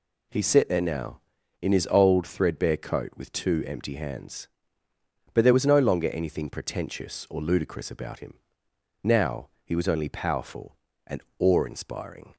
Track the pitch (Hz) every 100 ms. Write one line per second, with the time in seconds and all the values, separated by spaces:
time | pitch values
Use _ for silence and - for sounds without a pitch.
0 | _ _ _ 104 - 139 - 87 87 71
1 | 55 62 _ _ _ _ 95 98 85 101
2 | 95 92 87 - 90 80 85 78 - 69
3 | 58 - 67 - 95 82 69 65 - 69
4 | 73 62 50 - - _ _ _ _ _
5 | _ _ _ - 117 127 135 147 123 90
6 | 78 64 80 - 76 - - 92 82 -
7 | - - - 78 76 87 76 - - -
8 | 58 - - - _ _ _ _ _ _
9 | 107 113 80 57 - _ _ 85 87 80
10 | 73 - 87 71 - 60 - _ _ _
11 | - 73 _ _ 92 87 64 58 - -
12 | 92 87 -